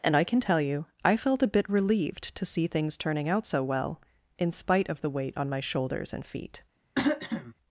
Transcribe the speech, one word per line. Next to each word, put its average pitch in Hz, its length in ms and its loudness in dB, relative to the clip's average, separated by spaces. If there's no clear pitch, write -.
And 151 140 4
I 151 60 6
can 240 180 2
tell 165 200 2
you 143 240 -2
I 196 140 4
felt 269 260 2
a 254 40 4
bit 202 220 2
relieved 202 680 0
to - 100 -4
see 170 220 0
things 156 300 0
turning 151 320 -2
out 208 180 0
so 135 180 0
well, 135 380 -2
in 170 140 0
spite 190 380 0
of 156 120 -6
the 156 80 -2
weight 135 260 -6
on 139 140 -2
my 135 100 -2
shoulders 135 540 -4
and - 120 -8
feet. - 360 -12